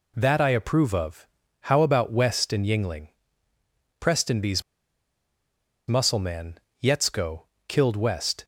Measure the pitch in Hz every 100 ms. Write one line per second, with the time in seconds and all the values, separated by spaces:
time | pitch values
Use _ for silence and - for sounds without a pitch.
0 | _ - 131 147 143 120 - 156 139 95
1 | 80 - _ _ _ _ - 139 156 135
2 | 113 113 123 - - 107 101 107 95 78
3 | 78 _ _ _ _ _ _ _ _ _
4 | - 160 - 117 101 92 - _ _ _
5 | _ _ _ _ _ _ _ _ - 123
6 | - 110 92 82 85 85 _ _ 120 147
7 | - - 85 80 _ _ - 147 131 104
8 | 113 82 - -